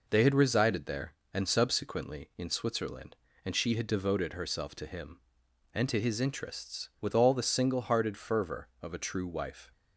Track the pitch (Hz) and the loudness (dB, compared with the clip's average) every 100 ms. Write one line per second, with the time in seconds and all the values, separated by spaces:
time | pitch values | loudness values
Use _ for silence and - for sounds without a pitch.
0 | _ 110 127 135 139 113 110 92 76 69 | _ 6 6 6 4 4 4 2 -4 -6
1 | - _ _ 98 95 - 123 - - - | -8 _ _ -2 2 2 4 0 -2 -6
2 | - 73 - - - - 117 - - - | -6 -10 -12 -8 -6 -4 -4 -4 -6 -8
3 | - - _ _ - - 120 113 110 104 | -14 -20 _ _ -4 0 0 0 0 0
4 | 98 98 82 90 80 - 73 - - 87 | 2 0 0 -4 -6 -4 -6 -8 -10 -8
5 | 76 80 _ _ _ _ _ - 117 110 | -10 -16 _ _ _ _ _ -4 0 0
6 | 117 107 135 - - - - - - _ | 0 0 -2 -2 -8 -10 -12 -12 -12 _
7 | 104 113 123 131 - - 131 127 117 117 | 0 6 6 4 0 2 2 0 2 2
8 | 110 101 - 110 87 73 - _ 85 85 | 2 -4 0 0 0 -6 -10 _ -8 -6
9 | - 95 90 80 69 - - _ _ | -4 -2 -2 -4 -6 -8 -20 _ _